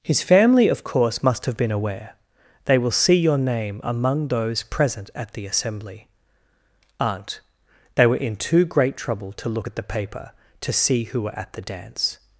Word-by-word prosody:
"His 155 Hz, -, +1 dB
family, 225 Hz, +5 st, +7 dB
of -, -, -1 dB
course, 120 Hz, -4 st, 0 dB
must 130 Hz, -4 st, +1 dB
have 125 Hz, -, -3 dB
been 120 Hz, -1 st, -1 dB
aware. 105 Hz, -2 st, -5 dB, 0.5 s
They 135 Hz, -2 st, +5 dB
will 120 Hz, -1 st, 0 dB
see 180 Hz, -, +6 dB
your 165 Hz, -4 st, +3 dB
name 115 Hz, -6 st, -3 dB
among 130 Hz, +5 st, -1 dB
those 115 Hz, -2 st, -2 dB
present 115 Hz, -10 st, -2 dB
at 115 Hz, -3 st, -9 dB
the 105 Hz, -, -9 dB
assembly." 105 Hz, 0 st, -4 dB, 0.9 s
"Aunt, -, -, -4 dB, 0.6 s
they 125 Hz, -, +8 dB
were 120 Hz, -, +2 dB
in 115 Hz, -6 st, -5 dB
too 170 Hz, -, +3 dB
great 140 Hz, -5 st, +1 dB
trouble 100 Hz, -4 st, -6 dB
to 115 Hz, -, -7 dB
look 115 Hz, +1 st, -5 dB
at -, -, -10 dB
the -, -, -5 dB
paper 105 Hz, -3 st, -8 dB, 0.3 s
to -, -, -4 dB
see 120 Hz, -3 st, +3 dB
who 120 Hz, +1 st, -5 dB
were 105 Hz, -, -7 dB
at -, -, -11 dB
the -, -, -10 dB
dance." -, -, -4 dB
120 Hz, 185 wpm, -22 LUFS, 110-135 Hz, 0.9 s, they